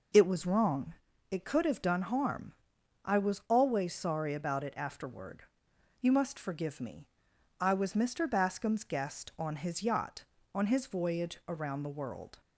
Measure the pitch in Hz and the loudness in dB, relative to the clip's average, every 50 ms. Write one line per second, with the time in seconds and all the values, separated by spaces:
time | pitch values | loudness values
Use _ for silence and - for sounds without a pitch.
0 | _ _ - 208 170 180 185 165 - 180 185 220 226 185 139 139 - 160 - - | _ _ 8 8 8 8 2 -2 0 2 2 4 4 4 2 -2 -4 -8 -12 -18
1 | _ _ _ _ _ _ 196 180 - - - 311 349 320 233 - - 175 175 180 | _ _ _ _ _ _ -8 -6 -6 0 0 2 2 2 0 0 0 0 0 0
2 | 185 180 233 269 285 196 - - - - - _ _ _ _ _ _ _ _ _ | -2 -2 -2 0 0 -2 -4 -6 -10 -14 -18 _ _ _ _ _ _ _ _ _
3 | _ - 202 202 196 202 202 - _ _ 233 247 269 269 240 208 185 175 - - | _ 0 0 2 2 2 -2 -2 _ _ 4 4 6 4 4 0 0 -2 -4 -4
4 | - 175 156 156 156 147 143 147 147 151 139 139 147 143 - - 143 139 - - | -2 -2 0 0 -2 -2 -4 -2 -2 -2 -2 -2 -2 -6 -6 -6 -8 -8 -6 -8
5 | - 131 110 98 95 92 - - - _ _ _ _ _ _ _ _ _ _ _ | -10 -10 -10 -10 -12 -12 -12 -14 -18 _ _ _ _ _ _ _ _ _ _ _
6 | - 254 262 277 277 - - - - 196 165 147 165 156 - - 123 107 71 160 | 2 4 4 4 2 0 -4 -8 -6 -6 -4 -2 -4 -4 -4 -6 -8 -8 -8 -14
7 | 147 _ _ _ _ _ _ _ _ _ _ _ 185 190 190 190 196 190 - 208 | -18 _ _ _ _ _ _ _ _ _ _ _ 2 2 2 2 0 0 2 0
8 | 233 247 - - 330 262 247 196 185 185 - - - 214 220 208 - _ 165 139 | 0 0 0 -2 -2 0 2 2 2 2 0 -2 -2 0 0 -2 -2 _ -4 -4
9 | 135 160 - - - - - - 160 156 151 143 147 175 165 - 185 233 220 - | -4 -4 -8 -12 -16 -16 -8 -6 -4 -4 -4 -4 -4 -6 -6 -2 -2 0 0 0
10 | - - _ - - _ _ _ _ _ - 190 208 202 247 269 247 - - 185 | -2 -4 _ -18 -20 _ _ _ _ _ -2 0 2 2 2 0 0 -4 -4 -2
11 | 175 175 170 170 170 170 - - _ - 170 156 156 143 139 143 143 143 143 147 | 0 0 0 0 -2 -4 -6 -12 _ -8 -6 -4 -4 -4 -4 -4 -4 -6 -6 -6
12 | 143 123 95 90 87 - - - _ _ _ | -6 -6 -6 -8 -10 -14 -16 -20 _ _ _